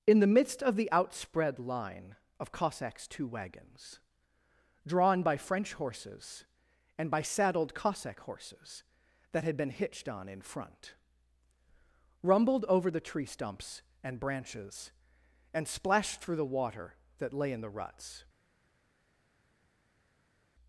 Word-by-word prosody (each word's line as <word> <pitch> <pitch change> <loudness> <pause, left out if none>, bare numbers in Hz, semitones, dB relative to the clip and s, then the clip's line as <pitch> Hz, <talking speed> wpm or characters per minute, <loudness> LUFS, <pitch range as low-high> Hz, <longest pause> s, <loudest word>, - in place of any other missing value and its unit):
In 215 0 +11
the 200 - +8
midst 255 +4 +6
of 250 -6 +3
the 225 -1 +1
outspread 160 -4 +1
line 110 -6 -7 0.2
of - - -8
Cossacks - - -3
two - - -6
wagons, - - -12 0.9
drawn 180 +3 +5
by 160 -5 +3
French 190 +6 -2
horses - - -9 0.5
and 155 -1 -3
by 155 - +3
saddled 180 -2 +2
Cossack 205 -4 -2
horses - - -13 0.5
that 165 - 0
had 160 -2 0
been 145 -1 -1
hitched 130 - -5
on 95 -1 -9
in 95 0 -13
front, - - -12 1.3
rumbled 220 +7 +6
over 185 -1 +5
the 165 -2 -1
tree 150 -3 -5
stumps 100 -3 -9 0.2
and 125 -2 -7
branches 125 -7 -6 0.6
and 160 -2 -2
splashed 200 +1 +2
through 170 -3 -3
the 155 - +1
water 130 - -4 0.2
that - - -5
lay 140 -1 -1
in 120 - -5
the 110 -1 -8
ruts. 110 +1 -11
160 Hz, 130 wpm, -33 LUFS, 130-190 Hz, 1.3 s, In